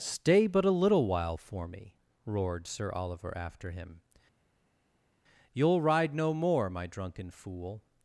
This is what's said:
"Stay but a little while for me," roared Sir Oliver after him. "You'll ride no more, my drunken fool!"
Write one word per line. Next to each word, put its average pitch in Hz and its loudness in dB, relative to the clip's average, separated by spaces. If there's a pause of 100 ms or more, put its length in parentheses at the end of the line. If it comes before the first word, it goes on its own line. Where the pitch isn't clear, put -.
"Stay 196 4
but 190 2
a 196 6
little 185 4
while 85 0
for 90 -8
me," 92 -16 (300)
roared 92 -2
Sir 101 -6
Oliver 90 -6
after 87 -10
him. 82 -12 (1500)
"You'll 165 4
ride 156 2
no 160 0
more, 156 0
my 90 -6
drunken 92 -10
fool!" 92 -12 (200)